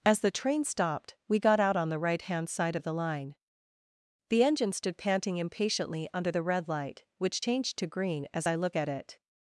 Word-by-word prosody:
As 215 0 +6
the 205 - +4
train 285 +7 +1
stopped, 170 - -1
we 215 0 +3
got 215 0 +6
out 195 -2 +4
on 165 -2 +1
the 160 -1 -2
right 170 0 +1
hand 165 -2 -3
side 170 -1 -1
of 170 - -3
the 160 - -3
line. 155 -4 -4 0.9
The 230 0 +7
engine 265 -6 +3
stood 190 -2 -3
panting 190 -2 0
impatiently 170 -2 -1
under 180 -1 -1
the 175 0 0
red 180 0 0
light, 150 -4 -5
which 185 0 0
changed 245 +1 0
to 185 - -1
green 165 -5 -3
as 165 0 -2
I 165 -1 +2
look 180 0 -1
at 150 -2 0
it. 135 -1 -7
180 Hz, 210 wpm, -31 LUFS, 165-205 Hz, 0.9 s, The